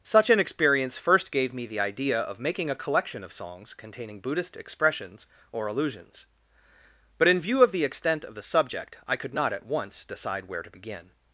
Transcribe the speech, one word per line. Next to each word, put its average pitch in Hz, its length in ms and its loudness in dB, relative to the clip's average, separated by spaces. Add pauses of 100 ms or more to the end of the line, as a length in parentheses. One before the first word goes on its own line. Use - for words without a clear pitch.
Such 214 260 6
an 220 100 8
experience 139 580 2
first 180 340 4
gave 131 220 2
me 123 120 -6
the 107 140 -6
idea 113 400 0
of 101 200 -4
making 160 300 -2
a 135 60 0
collection 143 480 -2
of 87 80 -14
songs 90 420 -10
containing 110 460 -12
Buddhist 147 380 -4
expressions - 680 -2 (240)
or 110 160 -2
allusions. 113 580 -6 (920)
But 170 100 6
in 180 120 4
view 226 220 2
of 226 100 8
the 180 120 0
extent 151 420 -2
of - 80 -16
the 107 80 -12
subject 123 560 0 (100)
I 131 80 2
could 127 200 -6
not 131 180 0
at 98 140 -8
once 117 400 -6
decide 98 420 -6
where 87 140 -6
to 90 80 -14
begin. 95 400 -14 (240)